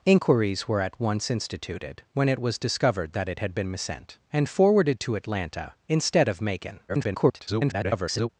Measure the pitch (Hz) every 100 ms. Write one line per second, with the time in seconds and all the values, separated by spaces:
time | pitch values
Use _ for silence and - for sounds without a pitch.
0 | - 190 - 123 104 95 - 104 95 -
1 | 113 104 - 117 - - - 80 71 -
2 | _ 139 139 127 123 - 123 - 135 98
3 | 80 104 92 87 101 90 95 92 - 67
4 | - - _ 151 143 - 196 214 147 123
5 | - 104 - 104 85 - 78 _ - 160
6 | - 175 123 95 107 92 95 101 - 147
7 | 117 95 139 - - 107 143 101 95 101
8 | 87 - 117